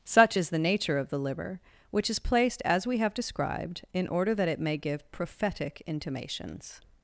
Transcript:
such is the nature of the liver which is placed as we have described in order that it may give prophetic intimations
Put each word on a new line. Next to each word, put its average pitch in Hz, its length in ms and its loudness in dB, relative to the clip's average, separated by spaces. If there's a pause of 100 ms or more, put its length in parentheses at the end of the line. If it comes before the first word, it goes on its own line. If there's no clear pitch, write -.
such 226 340 8
is 180 140 2
the 165 80 0
nature 165 400 2
of 135 120 -2
the 147 80 -4
liver 160 420 -6 (300)
which 208 200 0
is 220 100 -2
placed 240 440 2
as 185 240 2
we 254 100 0
have 220 160 2
described - 680 -4 (120)
in - 140 0
order 190 280 0
that 190 120 2
it 156 120 -2
may 151 180 0
give 147 340 -4
prophetic - 760 -6
intimations - 920 -8 (240)